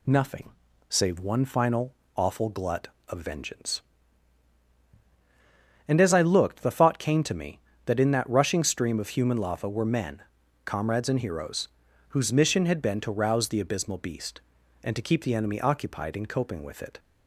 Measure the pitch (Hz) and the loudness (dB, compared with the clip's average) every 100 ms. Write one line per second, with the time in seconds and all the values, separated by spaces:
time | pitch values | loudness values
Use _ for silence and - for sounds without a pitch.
0 | - 139 135 - - _ _ _ _ - | 4 2 2 -8 -16 _ _ _ _ 0
1 | 95 85 95 117 131 127 120 120 127 _ | 0 0 -2 -2 0 0 0 0 -4 _
2 | _ - 92 - 110 95 92 85 - _ | _ -2 -2 0 -4 -2 -4 -4 -8 _
3 | - 90 82 76 64 - - - _ _ | -12 -10 -8 -8 -10 -10 -8 -8 _ _
4 | _ _ _ _ _ _ _ _ _ - | _ _ _ _ _ _ _ _ _ -20
5 | _ _ _ _ _ _ _ _ - 156 | _ _ _ _ _ _ _ _ 0 4
6 | 185 185 165 190 110 - - - 160 - | 6 6 6 6 4 0 -4 4 4 4
7 | - 156 147 87 73 - _ _ - 120 | 0 0 0 -4 -8 -14 _ _ -2 2
8 | 135 135 - 123 147 175 151 - 117 113 | 4 2 4 2 4 2 0 0 0 0
9 | 104 - 123 117 90 87 101 104 113 120 | -2 0 0 0 -2 -4 -4 -2 0 0
10 | 80 71 - _ _ _ - 101 110 117 | -4 -10 -20 _ _ _ -6 -2 0 0
11 | 123 131 117 80 78 - - _ _ _ | 0 -2 -2 -6 -6 -8 -10 _ _ _
12 | _ 143 107 127 151 190 175 175 117 101 | _ -2 2 4 4 4 2 2 0 -2
13 | 117 101 107 117 110 110 90 98 - 92 | -4 -2 2 2 0 -2 -2 -4 -4 -6
14 | 92 78 - - _ _ _ _ 113 110 | -8 -10 -12 -14 _ _ _ _ -6 -6
15 | - 165 131 113 107 104 131 147 - - | 0 0 0 -2 -2 0 0 -2 -6 -8
16 | 78 101 107 - 123 85 71 - - - | -8 -8 -6 -4 -4 -8 -12 -12 -14 -16
17 | _ _ | _ _